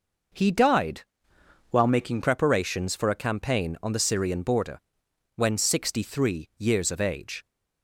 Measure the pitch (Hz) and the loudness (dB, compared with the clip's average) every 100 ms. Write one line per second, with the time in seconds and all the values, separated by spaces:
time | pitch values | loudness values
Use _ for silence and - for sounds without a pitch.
0 | _ _ _ - 196 185 262 226 82 71 | _ _ _ 0 0 4 4 4 0 -8
1 | - _ _ _ _ _ _ 123 120 123 | -16 _ _ _ _ _ _ 2 4 2
2 | - 117 135 - 156 110 90 95 90 - | 0 -2 0 2 2 2 0 -4 -4 0
3 | 110 104 117 107 - 123 82 82 110 110 | -2 0 -4 -4 -2 -2 -2 -4 -4 -2
4 | - 101 95 87 87 120 90 - _ _ | 0 0 0 -2 0 0 -2 -10 _ _
5 | _ _ _ - 113 107 - 147 - 117 | _ _ _ -2 0 0 0 -2 -2 -4
6 | 101 - 131 82 80 _ 107 107 85 85 | -6 0 0 0 -10 _ 0 2 0 -2
7 | 101 71 - - _ _ _ _ | -2 -2 -10 -14 _ _ _ _